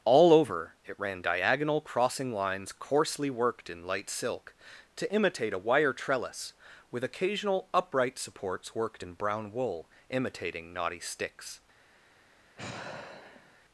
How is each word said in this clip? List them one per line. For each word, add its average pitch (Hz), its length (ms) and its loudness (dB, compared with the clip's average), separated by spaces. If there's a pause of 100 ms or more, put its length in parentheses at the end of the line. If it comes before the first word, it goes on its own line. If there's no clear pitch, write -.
All 156 300 10
over 104 500 4
it 98 160 -12
ran 98 220 -4
diagonal 120 640 2
crossing 123 500 0
lines 98 400 -4
coarsely 143 580 0
worked 120 380 -2
in 87 180 -10
light 98 220 -4
silk, - 460 -6 (420)
to - 160 -4
imitate 180 400 0
a 95 60 -4
wire 127 340 4
trellis, - 600 -4 (360)
with 120 140 -2
occasional 196 720 -2
upright 131 440 2
supports - 560 -8
worked 113 300 -4
in 90 120 -10
brown 104 380 -4
wool, 107 380 -4 (200)
imitating 87 600 -4
knotty 87 280 -4
sticks. - 640 -8 (2000)